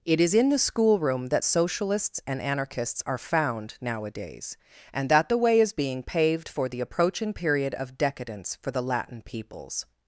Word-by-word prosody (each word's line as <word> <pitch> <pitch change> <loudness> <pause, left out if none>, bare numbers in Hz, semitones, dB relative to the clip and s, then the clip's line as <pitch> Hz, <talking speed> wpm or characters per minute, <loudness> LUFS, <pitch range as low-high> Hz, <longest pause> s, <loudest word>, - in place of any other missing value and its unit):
It 160 -1 +2
is 170 +1 +5
in 235 +5 +6
the 285 - +4
schoolroom 200 - +3
that - - +1
socialists 200 +4 +1
and 135 -1 -4
anarchists 135 -3 -3
are 130 0 -2
found 120 -7 -2
nowadays, 110 -4 -7 0.4
and 135 0 -3
that 155 +1 +6
the 235 - +2
way 230 -1 +5
is 220 -2 +4
being 135 -5 -3
paved 160 +2 +1
for 130 - -3
the 125 0 -9
approaching 180 - 0
period 145 -7 0
of 130 -1 -8
decadence 125 - -3
for 135 - -5
the 130 -1 -2
Latin 125 -1 -4
peoples. 110 -1 -8
140 Hz, 175 wpm, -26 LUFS, 125-175 Hz, 0.4 s, in